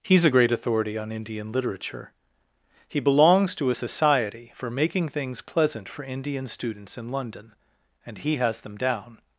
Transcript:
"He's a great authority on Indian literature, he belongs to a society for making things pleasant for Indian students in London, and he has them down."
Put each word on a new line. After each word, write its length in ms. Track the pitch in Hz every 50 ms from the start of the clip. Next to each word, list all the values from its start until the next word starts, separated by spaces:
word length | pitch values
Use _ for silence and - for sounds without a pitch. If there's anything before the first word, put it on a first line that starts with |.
"He's 240 | _ - 185 180 170
a 40 |
great 240 | 156 127 127 120 113
authority 460 | 120 113 - 120 113 110 107 107 107
on 140 | 107 107 110
Indian 400 | 110 110 110 113 110 107 107 107
literature, 600 | 110 127 127 117 98 95 - - - 120 113 - _ _ _ _ _ _ _ _ _ _ _ _ _ _ _ _
he 100 | - 147
belongs 560 | 120 139 139 143 151 170 180 196 202 180 -
to 120 | - 143 127
a 60 | 123
society 800 | - 123 110 - - 156 151 147 131 113 104 - 117 120 117 _
for 140 | - - 120
making 400 | 120 131 151 170 - 190 170
things 340 | 151 - 151 135 127 123 -
pleasant 480 | - - - 170 156 151 - 110 98 -
for 160 | - - 135
Indian 420 | 135 131 135 135 147 139 135 135
students 520 | 123 - - - 117 107 104 101 98 - 127
in 120 | 113 117
London, 420 | 131 135 127 117 101 104 107 117 _ _ _ _ _ _ _ _ _ _ _
and 140 | 123 107 95
he 180 | 98 147 156
has 240 | 123 123 117 110 -
them 160 | - 107 104
down." 420 | 104 127 131 123 104 95 117 117 _ _ _ _